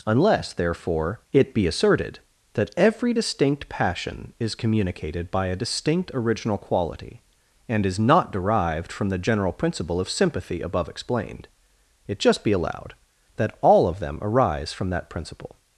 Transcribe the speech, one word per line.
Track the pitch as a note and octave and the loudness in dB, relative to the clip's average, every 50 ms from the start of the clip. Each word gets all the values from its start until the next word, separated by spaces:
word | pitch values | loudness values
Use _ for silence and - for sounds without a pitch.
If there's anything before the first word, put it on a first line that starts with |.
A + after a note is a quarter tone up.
| - | 2
Unless, | G#2+ G#2+ B2+ E3+ A3 F#3 - D#2+ - - | 2 4 4 6 4 4 2 0 -6 -4
therefore, | - F2 E2+ E2+ - - F#2 E2 D#2 D#2 E2 A2 - _ _ | -2 -2 -2 -2 -2 -4 -2 -2 0 0 -2 -4 -6 _ _
it | - C#3 C3 - - | 4 4 4 4 2
be | A2+ G2 | 0 0
asserted, | D#2+ - - - G#3+ F3+ - - - - - _ _ _ _ _ _ _ | 2 0 2 4 4 4 2 0 -6 -8 -16 _ _ _ _ _ _ _
that | - G#2 - - | -2 -2 -2 2
every | - F3+ A3 A3 - B3 A#3+ | 4 4 4 4 2 -2 0
distinct | A#3 A#3 G#3+ - - - D3+ C#3 D3 C#3+ - - | 0 0 -2 -4 0 2 2 2 2 0 -6 -14
passion | - - B2+ F#2+ - - - - - - - A#2+ - _ | -4 -2 0 0 0 -4 -8 -8 -8 -10 -14 -16 -8 _
is | A#2 G#2+ - | -6 -6 -4
communicated | - - A2+ A2 A2 G2 F2+ F2 - - D#2 E2+ E2+ F2 - | -2 0 2 2 2 2 0 -2 -6 -8 -6 -6 -6 -6 -2
by | - F#2+ F#2+ | -2 -2 0
a | F#2 F#2 | 0 -2
distinct | F#2+ A#2+ - - - - D3 D#3 F3+ F3+ - - | -4 -4 -4 -6 -2 0 0 0 0 -2 -4 -4
original | C3 A2+ A#2 A2 - - A2+ G#2 | -2 0 0 0 0 0 -2 -2
quality, | G2 - - A#2 F#2+ F2 D#2 D2 - - - - - _ _ _ _ _ _ _ _ _ | -2 -2 -2 0 0 0 -2 -6 -10 -14 -16 -18 -20 _ _ _ _ _ _ _ _ _
and | - A2+ G#2+ G2 | -2 0 0 2
is | G2 F#2 F#2+ | 0 0 2
not | A2 A#2+ D#3 F3 C3+ - | 4 6 6 4 4 0
derived | - G2 F2+ G2 A2+ G#2+ F2 E2 D#2 D#2+ E2+ - | -4 -2 0 2 2 2 2 0 -2 -4 -6 -8
from | - - A2 G2 | -6 -4 -2 -2
the | F#2+ F2+ | -2 -2
general | F#2 A#2+ A2+ G#2 G2 F2+ | 0 0 0 2 0 -2
principle | F2 - - E3 E3+ - - - E2+ F2+ | -2 -2 -4 -4 -2 -4 -4 -2 -2 -2
of | F#2 - | -2 -4
sympathy | - - G3+ F3+ - F2+ - - F2+ E2 | 0 0 0 0 0 -4 -6 -6 -6 -6
above | - F2+ F#2 F2+ E2+ - | -6 -2 -2 -2 -2 -4
explained, | - - - - B2 A#2 - - - - - _ _ _ _ _ _ _ _ _ _ _ _ | -8 -14 -6 -4 -2 -2 -2 -6 -12 -16 -18 _ _ _ _ _ _ _ _ _ _ _ _
it | - G#2 - | -8 -6 2
just | - B3+ G#3+ - | 4 4 4 4
be | - A2+ | 2 0
allowed, | G2+ F2+ D#2 - - - - - - _ _ _ _ _ _ _ _ | 2 2 0 -2 -6 -8 -12 -18 -20 _ _ _ _ _ _ _ _
that | - A2+ G#2 - _ | -2 -2 -2 -2 _
all | - D#3+ G#3 G3+ C3 | 4 6 6 6 6
of | F2+ E2+ G2 | 2 0 -2
them | E2 C#2+ D2 C2+ | -6 -8 -6 -6
arise | - G#2 A2 C3 B2 G2 D#2 C#2+ D2 - | -4 0 2 2 2 2 0 -4 -6 -8
from | - - G2+ F#2 | -6 -6 -4 -2
that | F2+ E2+ - _ | -2 -4 -4 _
principle. | - F2 D#2 - - - - - - _ _ _ _ | -10 -10 -10 -10 -14 -16 -16 -18 -18 _ _ _ _